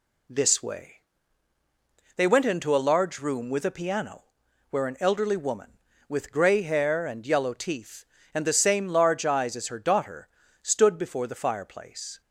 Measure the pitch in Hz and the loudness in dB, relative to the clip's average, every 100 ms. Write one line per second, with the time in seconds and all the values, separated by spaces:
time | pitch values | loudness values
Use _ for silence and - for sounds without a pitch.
0 | _ _ _ 127 127 - 113 95 87 - | _ _ _ 0 2 2 -2 -10 -14 -20
1 | _ _ _ _ _ _ _ _ _ _ | _ _ _ _ _ _ _ _ _ _
2 | _ - 180 254 262 175 151 139 135 160 | _ 0 4 4 4 -2 2 2 4 2
3 | 185 131 143 131 120 139 190 175 175 202 | 2 -4 -4 -4 -4 -2 -2 -4 -6 -4
4 | 123 - _ _ _ _ _ 139 131 131 | -6 -14 _ _ _ _ _ -4 -4 0
5 | 180 202 214 202 139 110 92 _ _ _ | 0 0 -2 -2 -2 -6 -10 _ _ _
6 | _ 143 - 143 175 208 160 156 147 160 | _ -6 -4 2 4 4 0 0 0 0
7 | 165 113 120 151 131 120 - 139 104 - | -4 -8 0 0 0 -6 -6 -6 -8 -20
8 | _ _ _ 156 156 147 202 202 190 165 | _ _ _ -4 0 2 2 2 0 4
9 | 165 160 156 139 123 117 - 117 160 196 | 4 2 0 0 -2 -6 -10 -4 0 0
10 | 117 78 - _ _ _ - - 214 170 | 0 -14 -18 _ _ _ -6 4 4 4
11 | 170 131 123 120 135 107 92 - 82 - | -6 -4 -6 -2 -2 -2 -8 -16 -16 -14
12 | - - _ | -14 -16 _